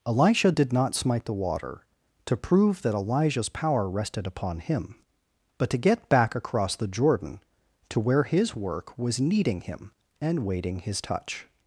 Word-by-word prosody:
Elisha 190 Hz, -, +5 dB
did 145 Hz, -6 st, +3 dB
not 125 Hz, +1 st, +2 dB
smite 120 Hz, -3 st, 0 dB
the 110 Hz, -, -4 dB
water 90 Hz, -5 st, -5 dB, 0.4 s
to -, -, +1 dB
prove 195 Hz, +1 st, +3 dB
that 115 Hz, -3 st, 0 dB
Elijah's 120 Hz, +2 st, 0 dB
power 135 Hz, -, 0 dB
rested 105 Hz, +1 st, -4 dB
upon 90 Hz, -2 st, -6 dB
him, 85 Hz, -, -4 dB, 0.6 s
but -, -, 0 dB
to 130 Hz, -, 0 dB
get 220 Hz, -, +2 dB
back 120 Hz, -4 st, +4 dB
across 100 Hz, -5 st, -2 dB
the 110 Hz, -, -4 dB
Jordan 125 Hz, +7 st, 0 dB, 0.5 s
to -, -, 0 dB
where 130 Hz, +6 st, +3 dB
his 195 Hz, +10 st, +1 dB
work 100 Hz, -4 st, -7 dB
was 120 Hz, 0 st, -2 dB
needing 145 Hz, -, +1 dB
him -, -, -12 dB, 0.3 s
and 160 Hz, -6 st, -1 dB
waiting 90 Hz, -1 st, -4 dB
his 100 Hz, +1 st, -4 dB
touch. -, -, -6 dB
120 Hz, 165 wpm, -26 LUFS, 100-155 Hz, 0.6 s, Elisha